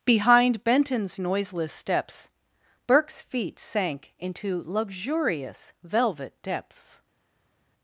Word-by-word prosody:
Behind 240 0 +6
Benton's 240 -6 +2
noiseless 185 -3 -2
steps - - -4 0.6
Burke's 295 +5 +4
feet 235 -9 -5
sank 175 -9 -4
into 180 0 -4
luxurious 200 - -3
velvet 180 - -1
depths. - - -8
205 Hz, 85 wpm, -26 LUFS, 180-245 Hz, 0.6 s, Behind